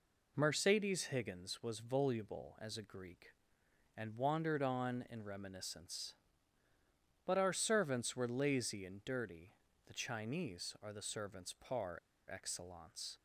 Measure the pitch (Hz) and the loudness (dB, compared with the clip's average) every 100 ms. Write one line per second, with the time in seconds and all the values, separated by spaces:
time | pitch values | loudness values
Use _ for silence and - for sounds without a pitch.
0 | _ _ _ - 147 139 196 214 196 180 | _ _ _ 4 4 6 6 6 6 0
1 | - 135 107 90 90 - 117 110 117 131 | 2 0 0 -6 -8 -6 -4 -4 0 4
2 | 139 117 98 85 67 - 110 107 101 98 | 4 2 -2 -8 -8 -10 -8 -8 -8 -12
3 | 92 87 - _ _ _ _ _ _ - | -12 -14 -20 _ _ _ _ _ _ -8
4 | 110 110 135 160 160 151 135 127 123 123 | -8 0 2 2 2 2 2 2 0 -2
5 | - 117 104 98 98 92 - 82 90 - | -4 -8 -6 -8 -8 -8 -8 -10 -10 -8
6 | - - _ _ _ _ _ _ _ _ | -8 -12 _ _ _ _ _ _ _ _
7 | _ _ - 185 190 165 - 220 160 127 | _ _ 2 4 4 4 4 6 6 2
8 | - 127 123 123 143 135 110 104 92 98 | 0 0 0 4 4 4 2 -4 -8 -8
9 | - 127 107 82 87 _ _ _ - - | -2 -2 -2 -8 -16 _ _ _ -12 -6
10 | - 117 110 156 151 87 - - 107 104 | -2 -2 0 -2 -2 -4 -8 -8 -8 -6
11 | - - 101 95 87 - - 127 92 85 | -4 -4 -4 -6 -10 -12 -2 -2 0 -4
12 | _ _ - 95 - - 90 85 80 - | _ _ -12 -8 -6 -6 -8 -12 -12 -10
13 | - - | -10 -8